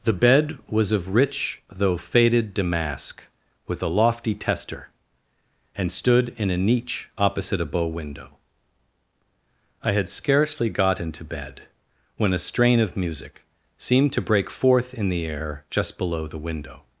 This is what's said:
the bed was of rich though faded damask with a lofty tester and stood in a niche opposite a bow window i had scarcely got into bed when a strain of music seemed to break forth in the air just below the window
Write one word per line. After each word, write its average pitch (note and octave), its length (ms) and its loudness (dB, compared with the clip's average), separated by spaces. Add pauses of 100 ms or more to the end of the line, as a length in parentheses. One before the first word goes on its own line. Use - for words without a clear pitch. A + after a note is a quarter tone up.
the A2+ 100 2
bed B2+ 440 2 (100)
was G#2+ 240 0
of F#2+ 180 -2
rich - 520 0 (100)
though F#2 240 2
faded A#2 600 2
damask E2+ 680 -2 (440)
with F2 160 -4
a F2+ 40 0
lofty A2 460 2
tester - 560 -6 (880)
and F#2 160 0
stood B2 460 2
in G2+ 120 -2
a F2+ 80 0
niche A2+ 640 -2
opposite G2 420 0
a E2+ 40 0
bow E2 200 0
window D2+ 540 -8 (1400)
i A2+ 80 2
had G2 180 0
scarcely C#3 600 0
got F#2+ 300 2
into E2 240 -6
bed C#2+ 440 -10 (500)
when G2 160 2
a F2+ 60 0
strain A#2+ 400 2
of G#2+ 180 0
music D#2 480 -6 (320)
seemed C3 360 2
to A#2+ 80 0
break G2+ 280 0
forth B2+ 460 2
in G#2 140 -2
the F2 160 -2
air D2+ 440 -6
just - 300 -2
below E2 260 -2
the D#2 120 -10
window D2+ 440 -8 (200)